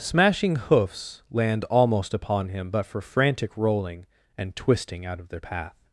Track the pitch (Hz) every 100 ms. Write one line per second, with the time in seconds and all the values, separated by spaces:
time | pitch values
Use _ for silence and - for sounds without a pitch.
0 | - 165 196 190 196 151 - 139 98 -
1 | - - _ 117 113 110 110 120 123 107
2 | 95 110 - 101 95 95 92 107 95 104
3 | - - 139 135 110 - 110 104 92 85
4 | 90 _ _ - 95 - - 120 - 87
5 | 90 87 87 87 - 90 80 _ _